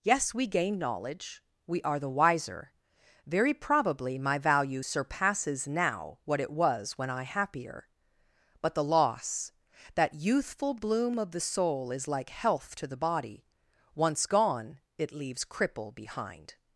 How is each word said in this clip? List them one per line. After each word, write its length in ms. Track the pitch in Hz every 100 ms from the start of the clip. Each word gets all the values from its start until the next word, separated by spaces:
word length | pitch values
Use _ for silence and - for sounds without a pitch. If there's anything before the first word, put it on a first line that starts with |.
Yes, 300 | 202 269 -
we 140 | 226 247
gain 320 | 185 185 202
knowledge, 640 | 139 98 117 165 - - _ _ -
we 120 | 175
are 160 | 151 147
the 100 | 139
wiser; 640 | 131 165 170 - 90 - _ _ _ _ _ -
very 260 | 180 262
probably 640 | 294 - 294 208 135 127 131
my 220 | 139 143
value 420 | 151 143 139 131
surpasses 880 | 131 151 131 - 190 202 - 135 143
now 520 | 156 170 104 76 -
what 160 | - 143
it 120 | 135
was 460 | 151 165 117 104 -
when 120 | 131
I 140 | 127
happier. 640 | 127 202 202 - 120 - _ _ _ _ _ _ _ _
But 140 | 160
the 80 | 156
loss! 680 | 147 165 135 110 - - - _ _ _ -
That 180 | - 160
youthful 600 | 151 175 269 - - 277
bloom 460 | 240 214 226 240 240
of 120 | 202
the 100 | 170
soul 500 | - - 175 139 123
is 160 | 131 139
like 220 | 143 127
health 460 | - 233 170 -
to 120 | - 143
the 80 |
body; 480 | 127 160 165 110 110 _ _ _ _ _
once 320 | - 160 151
gone, 580 | - 202 220 127 113 139 _ -
it 140 | 156
leaves 320 | 147 135 123
cripple 500 | - - 185 - 107
behind. 640 | 113 107 - 101 82 76 - _